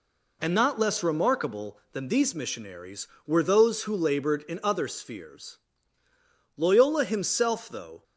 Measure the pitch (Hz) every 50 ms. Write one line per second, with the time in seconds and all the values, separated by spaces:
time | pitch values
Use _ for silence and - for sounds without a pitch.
0 | _ _ _ _ _ _ _ _ 160 165 175 214 240 285 269 220 220 214 - -
1 | 180 170 151 151 175 233 262 - - 131 104 104 104 104 - _ _ _ _ 135
2 | 135 127 190 269 285 - 175 160 127 - - 123 107 98 90 87 90 92 101 -
3 | - _ - - _ - 156 165 151 180 196 214 226 233 214 - - 208 214 185
4 | 165 151 143 143 131 151 151 147 - - 165 - - 208 202 180 147 120 - -
5 | - - 120 95 80 76 69 71 - - - _ _ _ _ _ _ _ _ _
6 | _ _ _ _ _ _ _ _ _ _ _ - 156 180 190 226 262 294 311 311
7 | 254 175 220 208 175 - - - 240 233 226 - - - 120 104 87 82 80 82
8 | _ _ _